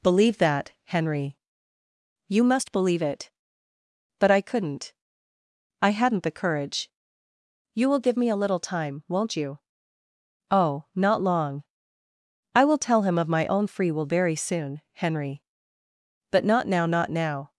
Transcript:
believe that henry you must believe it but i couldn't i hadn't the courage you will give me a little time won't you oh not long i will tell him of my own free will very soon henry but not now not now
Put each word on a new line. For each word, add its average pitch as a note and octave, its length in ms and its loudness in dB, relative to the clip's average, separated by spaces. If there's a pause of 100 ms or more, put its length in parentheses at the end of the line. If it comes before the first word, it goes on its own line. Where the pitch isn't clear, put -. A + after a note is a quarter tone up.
believe G3+ 360 4
that D3 320 0 (140)
henry D3+ 520 -2 (880)
you G#3 160 2
must B3+ 280 0
believe F3+ 320 0
it C#3+ 260 -4 (880)
but G3 140 4
i G3 100 4
couldn't F3+ 520 -6 (880)
i G3+ 120 2
hadn't G#3+ 320 0
the D#3+ 80 -2
courage D3+ 580 -6 (880)
you A#3 120 2
will C#4 120 2
give A#3+ 180 0
me A#3+ 100 0
a A3 80 0
little G3+ 220 0
time D3+ 500 -6
won't G3+ 280 -2
you C#3+ 240 -6 (920)
oh D#3 360 0 (100)
not F#3+ 260 2
long D#3+ 400 -2 (960)
i B3+ 100 6
will D4 140 2
tell A3+ 240 2
him F3 160 2
of D#3+ 100 -2
my D#3+ 200 0
own G3 180 0
free F3+ 240 -2
will D3+ 140 -4
very E3+ 300 0
soon D3+ 440 -6 (140)
henry D3 480 -4 (880)
but - 140 2
not A3+ 200 2
now F3 200 0
not E3+ 240 0
now D#3 380 -4 (100)